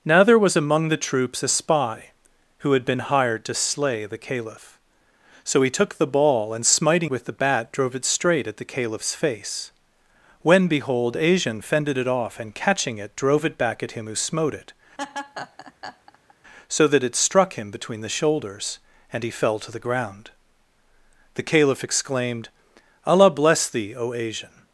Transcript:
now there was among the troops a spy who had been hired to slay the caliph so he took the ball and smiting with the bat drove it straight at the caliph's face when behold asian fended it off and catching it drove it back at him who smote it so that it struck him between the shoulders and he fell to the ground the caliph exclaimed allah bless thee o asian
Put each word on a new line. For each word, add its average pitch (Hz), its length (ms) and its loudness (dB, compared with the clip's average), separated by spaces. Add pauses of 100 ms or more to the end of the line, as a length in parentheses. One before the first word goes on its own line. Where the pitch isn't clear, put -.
now 165 200 6
there 226 160 8
was 190 160 4
among 156 340 2
the 156 80 0
troops 127 460 -2
a 135 40 -2
spy 127 580 0 (540)
who 143 120 0
had 131 140 4
been 127 260 -2
hired 123 340 0
to - 80 -8
slay 120 540 -2
the 110 100 -10
caliph 113 640 -10 (640)
so - 180 2
he 131 80 4
took 196 300 -2
the 151 80 2
ball 131 480 2
and 113 100 -8
smiting 165 460 2
with 127 160 -4
the 127 80 -8
bat 131 380 0
drove 131 240 -2
it 127 100 -8
straight 156 440 0
at 107 80 -10
the 117 80 -10
caliph's 110 500 -6
face - 560 -4 (720)
when 180 240 6
behold 123 480 0
asian 160 460 0
fended 147 360 -2
it 127 120 -2
off 120 320 -4
and 110 120 -12
catching 143 460 -2
it 101 160 -12
drove 147 300 0
it 151 120 -4
back 113 240 -2
at - 120 -8
him 110 160 -10
who 107 80 -8
smote 160 380 -4
it - 180 -20 (2000)
so - 180 2
that 139 160 4
it 123 140 -4
struck - 380 2
him 104 140 -10
between 107 320 -12
the 110 80 -10
shoulders 117 680 -4 (340)
and 120 120 -6
he 113 60 -4
fell 110 280 0
to 110 140 -14
the 113 80 -10
ground 113 500 -6 (1040)
the - 80 -4
caliph 147 400 4
exclaimed 123 680 -4 (580)
allah 185 240 6
bless 151 380 2
thee 110 280 -4
o 120 160 -4
asian 117 480 -8 (120)